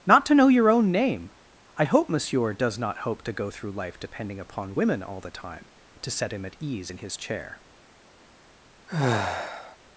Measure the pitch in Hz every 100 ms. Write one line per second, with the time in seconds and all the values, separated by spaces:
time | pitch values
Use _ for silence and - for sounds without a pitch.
0 | - 247 277 294 269 254 220 233 208 180
1 | 254 107 85 - _ - _ - 147 285
2 | 339 156 - 131 113 101 123 104 110 -
3 | 123 110 - 104 101 - 107 98 92 -
4 | - - 104 98 90 - 98 107 226 120
5 | 92 95 90 - 90 - - _ _ -
6 | - - 113 104 95 - 147 113 90 90
7 | 101 - - 104 - - - - _ _
8 | _ _ - - _ _ _ _ - 165
9 | 131 110 92 - - - - - _